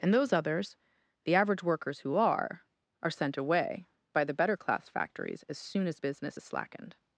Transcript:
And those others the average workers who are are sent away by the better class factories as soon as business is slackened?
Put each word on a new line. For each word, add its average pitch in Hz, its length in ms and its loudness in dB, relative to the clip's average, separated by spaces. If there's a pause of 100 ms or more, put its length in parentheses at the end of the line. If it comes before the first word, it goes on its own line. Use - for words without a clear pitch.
And 185 120 4
those 254 200 4
others 160 420 0 (480)
the 165 120 4
average 202 260 4
workers 160 380 -2
who 139 160 -2
are 196 480 0 (400)
are 165 80 0
sent 143 260 -2
away 156 480 0 (280)
by 147 100 4
the 143 100 -2
better 180 240 0
class - 320 -2
factories - 580 -6
as 143 120 -10
soon - 260 -2
as 165 140 -4
business 143 420 -6
is - 80 -12
slackened? - 540 -10 (220)